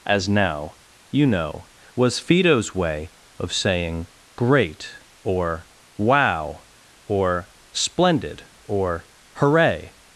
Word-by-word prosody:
as 100 -2 +1
now 90 -8 0 0.4
You 145 +2 +4
know, 85 - -2 0.3
was 125 -1 +2
Fido's 165 - +4
way 80 -3 -4 0.3
Of - - -7
saying 85 -3 -1 0.3
"Great!" 120 - +1 0.3
or 85 -3 -2 0.3
"Wow!" - - +2 0.4
Or 90 -3 -1 0.2
"Splendid!" 175 -4 +1 0.2
or 90 -4 -3 0.3
"Hooray!") 155 +3 +3
95 Hz, 95 wpm, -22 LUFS, 85-125 Hz, 0.4 s, You